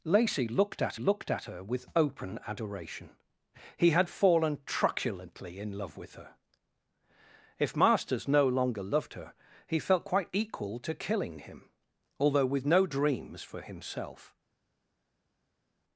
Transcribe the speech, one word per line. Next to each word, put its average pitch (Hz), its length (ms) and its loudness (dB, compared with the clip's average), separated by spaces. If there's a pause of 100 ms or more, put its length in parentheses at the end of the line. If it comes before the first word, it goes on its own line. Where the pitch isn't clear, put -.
Lacey 170 440 2
looked 135 340 0
at 117 140 0
looked 156 340 0
at - 140 -2
her 92 200 -8
with 117 320 -6
open 135 520 0
adoration; 101 640 -8 (640)
he 170 140 6
had 165 180 2
fallen 160 560 4
truculently 92 920 -4
in 104 140 -6
love 98 220 -6
with 90 200 -12
her. - 220 -18 (1200)
If 139 180 0
Masters 160 500 2
no 143 200 6
longer 127 340 0
loved 123 320 -2
her 85 220 -12 (320)
he 160 120 -2
felt - 300 2
quite 190 240 0
equal 123 460 -4
to 156 160 -6
killing 107 460 -4
him, - 280 -16 (500)
although 139 280 4
with 131 180 0
no 175 220 6
dreams 135 560 -2
for - 180 -10
himself. 85 760 -10 (1600)